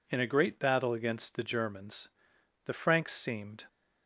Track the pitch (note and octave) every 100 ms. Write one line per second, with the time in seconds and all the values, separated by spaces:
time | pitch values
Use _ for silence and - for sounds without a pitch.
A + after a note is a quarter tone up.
0 | _ C3 A#2+ C#3 G3 - C3+ C3 B2 A#2
1 | A#2 A#2 - - A2+ A#2+ A2+ G2 G#2 -
2 | - _ _ _ _ _ - - - E3
3 | D#3 - - A2 G#2 G#2+ - _ _ _